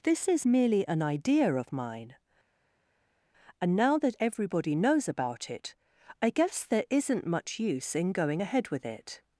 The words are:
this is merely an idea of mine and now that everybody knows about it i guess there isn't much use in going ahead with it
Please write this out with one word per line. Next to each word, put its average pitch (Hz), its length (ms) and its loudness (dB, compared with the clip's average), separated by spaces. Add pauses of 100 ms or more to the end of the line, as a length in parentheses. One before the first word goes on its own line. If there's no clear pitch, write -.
this 320 240 2
is 339 200 2
merely 240 420 4
an 160 160 0
idea 160 500 2
of 127 200 -2
mine 117 420 -8 (1500)
and 180 160 2
now 269 220 4
that 254 180 0
everybody 180 560 -2
knows 269 320 2
about 123 440 -4
it - 240 -10 (480)
i 233 80 2
guess - 340 0
there 220 240 0
isn't 277 380 0
much - 320 -4
use 156 360 -4
in 175 180 0
going 165 300 0
ahead 240 280 -2
with 135 180 -6
it - 340 -12 (200)